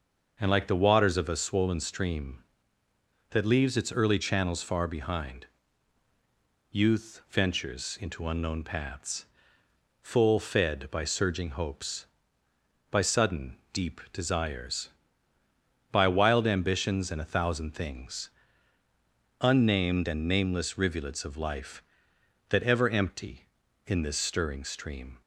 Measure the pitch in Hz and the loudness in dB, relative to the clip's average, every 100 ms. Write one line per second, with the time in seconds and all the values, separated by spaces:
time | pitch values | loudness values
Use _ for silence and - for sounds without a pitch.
0 | _ _ _ _ 98 98 - 92 101 107 | _ _ _ _ 2 2 2 4 6 6
1 | 101 87 82 82 - 98 92 85 - - | 6 2 -2 -4 -2 0 0 -2 -4 -4
2 | 92 80 67 71 _ _ _ _ _ _ | -4 -4 -8 -12 _ _ _ _ _ _
3 | _ _ _ 110 101 127 135 117 92 117 | _ _ _ -2 4 4 4 0 -2 0
4 | 110 98 - 101 90 85 - 90 85 82 | 2 2 2 0 0 -2 -2 -2 -2 -4
5 | 82 85 69 65 - _ _ _ _ _ | -4 -6 -6 -12 -20 _ _ _ _ _
6 | _ _ _ _ _ _ _ 101 107 107 | _ _ _ _ _ _ _ 2 4 4
7 | - - _ - 95 87 69 64 - - | -2 -20 _ 2 2 0 -6 -8 -10 -8
8 | 87 - 82 82 82 80 80 85 71 71 | -10 -6 -4 -2 -2 -4 -6 -8 -8 -12
9 | - - - _ _ _ _ _ _ _ | -10 -12 -12 _ _ _ _ _ _ _
10 | - 123 110 107 - 107 82 76 - 82 | -2 2 4 2 2 0 0 -2 -6 -6
11 | 73 - 95 85 87 69 80 69 - - | -4 0 0 0 -6 -4 -6 -6 -10 -12
12 | - _ _ _ _ _ _ _ _ 104 | -14 _ _ _ _ _ _ _ _ 0
13 | 90 - 110 82 65 62 _ 101 87 - | 2 2 2 0 -8 -14 _ -4 -4 -6
14 | - - 80 87 80 65 60 - - _ | -12 -8 -2 -2 -2 -6 -10 -10 -10 _
15 | _ _ _ _ _ _ _ _ _ 101 | _ _ _ _ _ _ _ _ _ 4
16 | 95 92 104 120 113 98 92 92 - 95 | 4 6 6 4 4 2 0 0 0 -2
17 | 90 80 78 92 85 80 78 - 80 64 | -2 -6 -4 -2 -2 -2 -6 -6 -8 -8
18 | 64 - - _ _ _ _ _ _ _ | -12 -12 -14 _ _ _ _ _ _ _
19 | _ _ _ _ 127 131 110 98 90 90 | _ _ _ _ 4 6 6 4 2 0
20 | 87 78 82 95 95 90 - - 95 82 | 0 -2 2 2 2 0 -4 0 0 0
21 | 71 69 80 71 78 69 69 - _ _ | -6 -8 -10 -6 -6 -6 -10 -18 _ _
22 | _ _ _ _ _ 101 113 120 120 107 | _ _ _ _ _ 0 4 4 4 2
23 | 98 - - - _ _ _ _ - 92 | 0 -2 -14 -14 _ _ _ _ -2 -2
24 | 76 71 - - 80 69 69 - 80 69 | 0 -4 -4 -2 -2 -4 -10 -10 -10 -10
25 | 64 62 | -12 -18